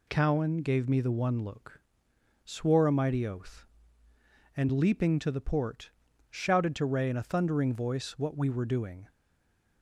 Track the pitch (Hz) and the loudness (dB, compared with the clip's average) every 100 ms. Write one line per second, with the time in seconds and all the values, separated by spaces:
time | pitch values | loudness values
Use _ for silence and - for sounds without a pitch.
0 | _ 151 151 151 156 165 135 131 123 135 | _ 0 2 2 0 -2 0 0 2 2
1 | 123 117 123 120 104 - - - _ _ | 2 0 0 -2 -4 -10 -20 -20 _ _
2 | _ _ _ _ - - 160 160 156 139 | _ _ _ _ -16 -4 2 4 4 2
3 | 135 127 113 92 - - - _ _ _ | 2 0 -4 -8 -14 -20 -20 _ _ _
4 | - _ _ _ _ - 135 135 175 208 | -20 _ _ _ _ -2 0 2 2 2
5 | 170 156 151 135 - 156 113 - - _ | 2 2 0 -4 -2 -2 -4 -8 -20 _
6 | _ _ _ - - 185 170 143 139 135 | _ _ _ -8 2 2 2 -2 0 0
7 | 131 120 - 180 175 151 135 113 120 131 | 0 -2 -2 0 0 2 0 0 -2 -4
8 | - - 151 147 139 123 120 127 104 90 | -6 -6 -6 -2 -2 0 -2 -2 -2 -10
9 | 101 _ _ _ _ _ _ _ | -18 _ _ _ _ _ _ _